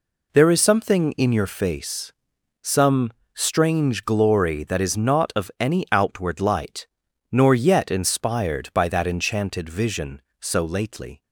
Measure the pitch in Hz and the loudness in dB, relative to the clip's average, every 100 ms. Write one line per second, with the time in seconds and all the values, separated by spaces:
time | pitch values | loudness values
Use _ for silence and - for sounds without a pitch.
0 | _ _ _ 139 165 170 - 214 - 196 | _ _ _ 4 6 6 4 2 2 2
1 | 156 - 127 113 95 - 95 73 - - | 2 2 2 2 0 -2 -4 -4 -8 -10
2 | - _ _ _ _ _ - - 139 135 | -12 _ _ _ _ _ -4 2 2 2
3 | 120 _ _ - - - 160 160 147 107 | -2 _ _ -8 -4 0 0 2 0 -2
4 | - 107 110 107 87 76 76 92 95 101 | -2 2 4 4 2 -2 -4 -2 -2 0
5 | 117 147 - 107 95 - 123 180 - 104 | 0 0 0 -4 -6 -4 -2 -2 0 0
6 | 98 - 90 82 98 92 - - - _ | 0 -2 -6 -2 -2 -2 -6 -14 -18 _
7 | _ _ _ 120 135 127 139 180 - 95 | _ _ _ 2 4 4 4 2 0 -2
8 | 90 - 113 120 92 69 67 98 87 87 | -2 -4 -4 -2 -2 -4 -2 0 0 0
9 | 87 87 - 104 98 92 80 85 117 98 | -2 -2 -2 -4 -4 -6 -8 -4 -4 -4
10 | 71 69 _ _ - 92 82 95 107 - | -8 -12 _ _ -4 -2 -2 -4 -6 -10
11 | 64 71 _ | -16 -16 _